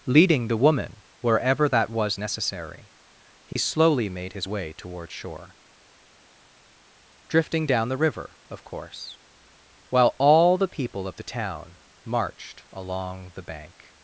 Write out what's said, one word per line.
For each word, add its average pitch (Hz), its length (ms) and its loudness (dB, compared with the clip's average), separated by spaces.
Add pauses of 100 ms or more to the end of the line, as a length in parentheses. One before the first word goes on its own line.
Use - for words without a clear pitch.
Leading 139 400 6
the 110 100 0
woman 120 400 2 (220)
wherever 127 500 2
that 113 220 2
was 110 260 -2
necessary, 101 720 -8 (560)
he - 140 -6
slowly 151 500 2
made 92 240 -6
his 95 140 -8
way 95 320 -4
toward 87 340 -10
shore, 87 460 -12 (1700)
drifting 160 380 0
down 120 240 2
the 131 80 -2
river, - 400 -2 (120)
of 107 140 -12
course, - 540 -12 (720)
while 123 280 4
all 165 400 6
the 185 120 0
people 101 360 -6
of 92 120 -8
the - 60 -12
town 90 520 -8 (300)
marched - 680 -4
along 92 600 -8
the 90 100 -12
bank. 80 600 -14